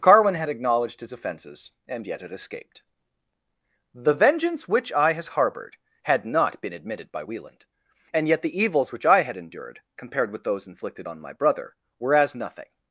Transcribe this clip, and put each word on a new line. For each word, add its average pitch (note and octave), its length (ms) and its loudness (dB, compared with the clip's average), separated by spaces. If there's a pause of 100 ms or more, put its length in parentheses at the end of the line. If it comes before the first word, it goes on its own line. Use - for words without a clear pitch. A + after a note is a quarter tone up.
Carwin G#3 320 8
had D#3+ 160 -4
acknowledged A#2+ 500 0
his A#2+ 140 -10
offences, D#2 580 -8 (160)
and A#2 200 -8
yet E2+ 140 -6
had F2 100 -12
escaped. - 520 -10 (1080)
The B2 200 2
vengeance D#4 540 2
which A#3 240 0
I D3+ 220 4
has E3 160 -6
harboured - 480 -2 (260)
had B2+ 220 0
not C3 360 0
been F#2+ 120 -6
admitted E2+ 380 -10
by D#2 120 -8
Wieland, D#2+ 440 -12 (480)
and D#3 160 0
yet D#3 140 4
the E3+ 160 -4
evils D#3+ 340 2
which A#2+ 120 -10
I F3+ 180 6
had B2 140 -6
endured, E2 440 -14 (160)
compared A#2+ 340 -2
with G#2+ 140 -10
those G2+ 220 -2
inflicted F#2 420 -12
on E2 120 -12
my C#2+ 140 -14
brother, - 420 0 (240)
were C3 160 0
as D3 200 4
nothing. A2+ 320 -10 (240)